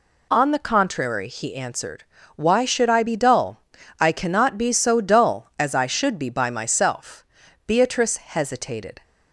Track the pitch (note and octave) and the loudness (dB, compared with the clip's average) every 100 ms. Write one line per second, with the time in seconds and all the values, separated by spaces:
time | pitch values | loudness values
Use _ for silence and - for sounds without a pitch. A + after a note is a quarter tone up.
0 | _ _ _ G#3+ C#4 D4 - G#3+ F#3 - | _ _ _ 2 2 0 0 0 0 -2
1 | B2+ G#2+ G2+ - D3 A2+ B2+ A#2 F2 D2+ | -4 -6 -8 -10 -10 -8 -10 -8 -10 -14
2 | _ _ - - D#3 G3+ B3+ - A#3 A#3 | _ _ -20 -2 2 2 0 2 4 4
3 | A3+ A3 B3 A3 F#2+ G#2+ _ _ - _ | 2 2 4 4 2 -8 _ _ -20 _
4 | D#3+ D#3+ F3+ F#3+ C4 G3+ A#3+ A#3 A#3+ A#3 | 0 0 -2 0 0 0 -2 0 2 0
5 | F#3 A3 G3+ G2+ _ - D3 C3+ B2+ - | 4 4 4 -2 _ -4 -2 0 -2 -2
6 | C#4+ F#3+ B2+ B2+ B2 A#2+ A2+ - F#3 - | -2 -2 -6 -2 -2 -4 -4 0 0 -2
7 | - - _ _ _ _ - A3+ B3 - | -14 -20 _ _ _ _ -2 2 2 0
8 | A3+ - - E3 C#3 B2+ - A2+ G2 - | -2 -4 -6 -6 -4 -6 -10 -10 -12 -18
9 | _ _ _ | _ _ _